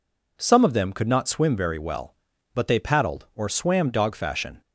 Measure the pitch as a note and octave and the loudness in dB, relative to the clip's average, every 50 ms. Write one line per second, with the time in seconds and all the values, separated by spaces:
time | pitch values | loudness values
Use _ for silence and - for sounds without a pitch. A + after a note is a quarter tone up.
0 | _ _ _ _ _ _ _ _ - - A#3 B3 B3 F3 A#2 A2 F#2+ F#2 F#2+ - | _ _ _ _ _ _ _ _ 2 4 6 6 6 4 4 2 0 0 -2 -4
1 | G#2+ A2 B2+ C3 - - - - D3+ D#3+ B2+ F#2+ F2+ E2+ E2 D#2 D#2 D#2+ D2 B1 | 0 2 2 0 0 -2 -2 0 0 0 2 0 -2 -2 -4 -4 -6 -6 -6 -6
2 | A#1+ - _ _ _ _ _ _ _ _ _ B2 A#2 - B2 G#2+ - - D3 D3+ | -8 -12 _ _ _ _ _ _ _ _ _ -4 0 0 0 0 0 0 0 0
3 | B2+ E2+ C#2+ C#2 - _ _ - G#2+ G#2 - - - F3 F#3 F#3+ E3 C3 A2 A2 | 0 0 -4 -8 -14 _ _ -6 -6 -4 -4 -2 0 0 2 2 0 0 0 0
4 | G#2 A2 G#2+ - F2+ D2+ C2 - - - - - _ _ | 0 0 -2 -4 -6 -6 -4 -6 -8 -8 -12 -18 _ _